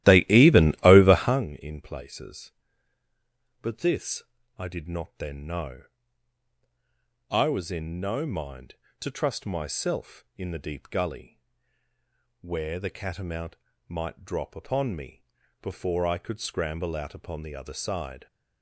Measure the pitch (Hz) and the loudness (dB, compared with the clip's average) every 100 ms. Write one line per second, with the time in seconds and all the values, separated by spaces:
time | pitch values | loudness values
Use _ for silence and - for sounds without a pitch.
0 | - 95 - 110 156 123 78 - 92 98 | 8 6 8 8 10 8 6 6 10 12
1 | 95 90 - 135 90 73 76 76 - 71 | 10 6 4 -2 -4 -10 -12 -14 -12 -14
2 | 62 - 53 - - _ _ _ _ _ | -12 -16 -16 -16 -20 _ _ _ _ _
3 | _ _ _ _ _ _ 117 117 175 143 | _ _ _ _ _ _ -8 -2 -2 -2
4 | - - _ _ _ - 92 85 78 85 | -6 -12 _ _ _ -12 -8 -8 -6 -8
5 | 82 _ 76 71 73 87 71 64 - _ | -8 _ -10 -8 -8 -6 -8 -12 -20 _
6 | _ _ _ _ _ _ _ _ _ _ | _ _ _ _ _ _ _ _ _ _
7 | _ _ _ 107 147 120 82 87 80 87 | _ _ _ -2 0 -2 -4 -8 -6 -6
8 | 98 120 156 90 71 65 64 - _ _ | -6 -6 -6 -6 -8 -14 -18 -20 _ _
9 | 139 - 143 - 107 87 76 - - 82 | -12 -4 -6 -4 -6 -6 -6 -6 -6 -6
10 | - - _ - 90 80 80 71 - 98 | -10 -20 _ -12 -8 -8 -8 -12 -8 -4
11 | 87 69 69 _ _ _ _ _ _ _ | -4 -6 -16 _ _ _ _ _ _ _
12 | _ _ _ _ 87 82 78 87 98 - | _ _ _ _ -6 -4 -4 -4 -6 -8
13 | 98 85 90 82 82 - _ _ _ 85 | -8 -6 -6 -6 -8 -14 _ _ _ -6
14 | 82 - 90 85 71 - - 135 135 82 | -6 -8 -8 -6 -6 -12 -6 -4 -2 -6
15 | 67 - _ _ _ _ 98 - 92 87 | -10 -18 _ _ _ _ -12 -6 -4 0
16 | 87 87 - 107 - - 78 80 87 78 | -2 -2 -6 -10 -8 -4 -4 -4 -6 -6
17 | 73 76 - 80 78 69 67 - - 92 | -8 -12 -12 -10 -10 -12 -12 -10 -6 -6
18 | 71 64 - _ _ _ | -8 -12 -20 _ _ _